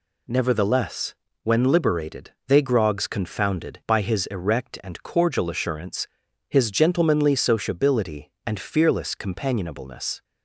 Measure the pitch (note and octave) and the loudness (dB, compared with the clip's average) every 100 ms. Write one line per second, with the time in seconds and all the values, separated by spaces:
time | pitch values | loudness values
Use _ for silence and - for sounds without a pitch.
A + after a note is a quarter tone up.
0 | _ _ - B2 B2 A2 G#2 B2+ A2+ - | _ _ -2 0 2 2 2 2 0 -8
1 | - _ _ _ A2+ A2+ C3 E3 B2+ E2+ | -10 _ _ _ 0 2 4 4 2 -2
2 | D#2 C2+ D#2+ _ - C#3 B2+ A#2+ G#2+ G2+ | -6 -10 -16 _ 2 4 4 2 4 0
3 | - G2+ F2+ - G2+ F#2+ C#2+ - - A2 | -4 -4 -4 -2 0 0 -6 -14 -2 0
4 | G2+ G#2+ - F#2+ F#2 A#2 - - F#2+ E2+ | 2 -2 -2 -4 0 0 -2 -14 -12 -12
5 | - - E3+ C3 F2 - - D#2 F2+ - | -2 0 2 0 -2 -2 -4 -6 -8 -10
6 | - _ _ _ _ C#3+ A2+ G2 D#3+ F3 | -12 _ _ _ _ 2 2 2 2 4
7 | E3 D3+ D3 C3+ - A2+ - F#2 C#3 B2+ | 2 4 2 2 0 0 0 0 0 2
8 | F2 D2 - _ - G#2 - D3+ E3 G#2 | -2 -8 -14 _ -6 -6 -2 2 2 2
9 | - - G2+ F2+ C3+ A#2+ E2+ C#2+ C2+ B1 | -4 -8 -6 -4 -2 -2 -4 -8 -12 -10
10 | - - _ _ | -10 -10 _ _